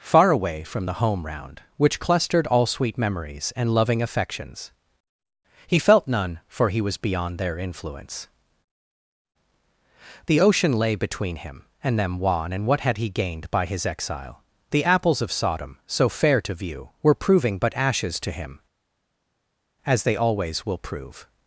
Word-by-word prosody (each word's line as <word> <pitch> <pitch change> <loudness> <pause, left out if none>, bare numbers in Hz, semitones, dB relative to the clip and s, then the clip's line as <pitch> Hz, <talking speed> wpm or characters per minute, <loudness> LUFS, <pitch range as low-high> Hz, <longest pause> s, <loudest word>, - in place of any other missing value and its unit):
Far 170 +3 +7
away 80 - -1
from 90 +3 -6
the 90 - -3
home 100 -7 -1
round 75 -2 -11
which 150 0 +3
clustered 175 -2 +2
all 120 -2 +4
sweet 120 0 -2
memories 85 - -4
and 120 -2 -1
loving 115 +1 +2
affections, 115 - -5 0.9
he 175 - +4
felt 205 +1 +6
none, 95 -9 -2
for 120 -4 +1
he 110 +4 -1
was 100 -2 -2
beyond 90 -5 -4
their 90 -4 -4
influence. 90 -3 -9 2.0
The 155 -1 +4
ocean 185 -5 +5
lay 110 -2 +1
between 90 -2 -4
him - - -14 0.2
and 115 -5 +1
them; 90 -3 -2
wan 90 -2 -1
and 100 +3 -4
what 140 +3 +3
had 125 -4 0
he 115 0 -4
gained 85 -2 -5
by 90 - 0
his 95 -1 -4
exile? 65 -2 -6 0.3
The 145 0 +2
apples 175 -5 +3
of - - -3
Sodom, - - -3
so - - +2
fair - - +3
to - - -5
view, - - -10
were 150 -1 +7
proving 140 - +2
but 115 +4 -1
ashes 130 - 0
to - - -4
him, - - -11 1.2
as - - +2
they - - +2
always 100 -9 -1
will - - -3
prove. - - -12
110 Hz, 160 wpm, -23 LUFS, 90-135 Hz, 2.0 s, Far